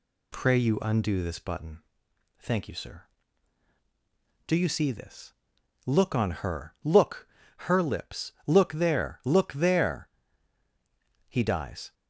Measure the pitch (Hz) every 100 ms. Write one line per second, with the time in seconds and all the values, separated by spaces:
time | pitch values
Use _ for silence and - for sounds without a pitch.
0 | _ _ _ - 131 127 117 107 110 110
1 | 107 95 85 - - 85 80 78 _ _
2 | _ _ _ _ - 113 - 98 - 85
3 | _ _ _ _ _ _ _ _ _ _
4 | _ _ _ _ - 165 180 - 147 110
5 | - - - _ _ _ _ _ - 147
6 | 185 127 101 80 98 78 76 _ 147 190
7 | - - - _ - - - 185 165 98
8 | - - - _ - 175 175 156 170 139
9 | 71 76 123 180 185 139 175 180 104 69
10 | - _ _ _ _ _ _ _ _ _
11 | _ _ _ 123 107 85 67 55 - _